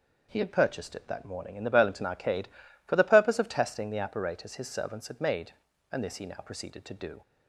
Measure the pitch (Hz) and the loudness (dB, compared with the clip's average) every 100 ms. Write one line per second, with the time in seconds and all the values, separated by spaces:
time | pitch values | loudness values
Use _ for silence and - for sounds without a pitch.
0 | _ _ _ 208 196 190 135 - - - | _ _ _ -4 0 2 2 0 -12 -14
1 | - - 101 90 - 98 117 123 104 92 | -8 -10 -8 -10 -10 -8 4 6 6 2
2 | 95 90 - 95 - - - - - 262 | -6 -4 -2 -4 -6 -16 -20 -20 0 4
3 | 277 220 214 226 220 - 117 - 107 104 | 8 8 8 0 -2 0 -2 -2 -6 -4
4 | 98 110 90 82 95 - - - 95 107 | -4 -2 -4 -4 -12 -12 -8 -6 -6 -8
5 | - 127 156 92 85 _ _ _ _ 143 | -12 -4 -2 -2 -6 _ _ _ _ -6
6 | 95 - 95 - - 104 92 - - 98 | -6 -8 -12 -12 -12 -12 -12 -14 -14 -10
7 | 87 - _ _ | -10 -12 _ _